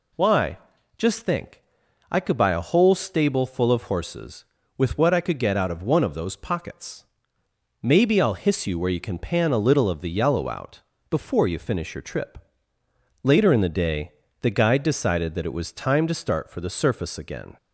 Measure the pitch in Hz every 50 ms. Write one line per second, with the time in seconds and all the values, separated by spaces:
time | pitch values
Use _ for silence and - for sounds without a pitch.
0 | _ _ _ - 175 214 214 147 95 73 82 - _ _ _ _ _ _ _ _
1 | - 233 - - - - 156 85 - - - _ _ _ _ _ _ _ _ _
2 | _ _ - 185 - - 160 110 107 95 85 82 90 - - 170 180 185 190 -
3 | - - - 165 151 147 131 131 127 123 - - 123 117 123 113 - - 101 87
4 | 80 - - - 55 58 - - _ _ _ _ _ _ _ - 135 - - -
5 | 156 170 180 175 170 - 165 127 120 104 98 101 92 90 85 82 90 107 147 175
6 | 139 90 71 80 82 95 - _ - - 175 170 - - - _ - - - -
7 | _ _ _ _ _ _ _ _ _ _ _ _ _ _ _ _ - 117 147 190
8 | 240 208 220 196 147 113 95 - - 202 202 - - 101 90 82 87 92 92 85
9 | - - 90 82 - - 170 170 170 160 135 110 101 120 147 147 120 98 85 73
10 | 85 85 85 101 117 143 135 92 67 62 55 50 50 - - - _ _ _ _
11 | _ _ - 151 - - 277 233 147 92 85 76 - - 110 87 78 - - 69
12 | - - - - - - _ - _ _ _ _ _ _ _ _ _ _ _ _
13 | _ _ _ _ - 127 143 190 214 196 143 110 98 87 78 92 85 82 78 76
14 | 76 - _ _ _ _ _ _ - 120 101 123 110 110 123 143 139 156 143 -
15 | - 107 87 85 85 80 78 90 82 82 62 85 85 - _ - - 131 135 151
16 | 160 160 170 - - - - 80 - - - 90 85 90 - - - 139 120 -
17 | 90 - - - 73 - 76 60 50 50 - _ _ _